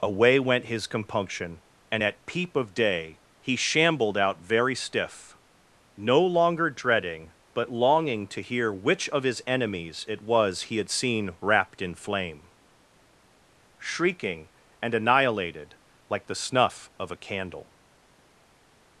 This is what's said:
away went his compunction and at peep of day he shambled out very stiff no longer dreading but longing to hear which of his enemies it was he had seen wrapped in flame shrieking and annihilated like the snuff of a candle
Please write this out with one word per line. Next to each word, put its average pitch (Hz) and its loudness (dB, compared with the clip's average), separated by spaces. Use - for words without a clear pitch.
away 113 6
went 127 2
his 113 -6
compunction 98 -6
and 110 0
at 104 -2
peep 175 -6
of 117 -2
day 87 0
he 127 -4
shambled 151 2
out 98 2
very 113 2
stiff - -6
no 120 4
longer 170 2
dreading 90 -2
but 117 -2
longing 123 2
to - -10
hear 117 -2
which 113 -2
of 143 -2
his 127 -2
enemies 104 -4
it 107 -8
was 107 2
he 113 -4
had 98 -4
seen 110 -2
wrapped 98 2
in 87 -6
flame 85 -6
shrieking 107 -4
and 117 -2
annihilated 110 2
like 101 -4
the 98 -6
snuff - 0
of 92 -6
a 85 -10
candle 95 -10